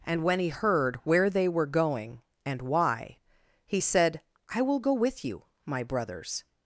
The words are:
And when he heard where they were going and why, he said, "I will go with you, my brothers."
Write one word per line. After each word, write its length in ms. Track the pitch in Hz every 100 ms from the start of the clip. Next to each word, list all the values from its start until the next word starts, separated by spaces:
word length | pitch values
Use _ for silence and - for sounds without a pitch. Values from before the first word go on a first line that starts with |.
And 180 | - 165
when 160 | 165 185
he 100 | 175
heard 480 | 135 220 170 131 123
where 260 | 151 170 196
they 180 | 190 185
were 180 | 170
going 560 | 147 160 160 127 110 120 _ _
and 160 | 139 127
why, 580 | 127 156 160 113 - - _ _ _ _
he 140 | _ 190
said, 420 | - 190 170 160 _ _ -
"I 80 | 233
will 180 | 262 285
go 140 | 262
with 300 | 262 247 -
you, 200 | 131 90 _ _
my 180 | - 131
brothers." 600 | 120 131 107 90 - - _ _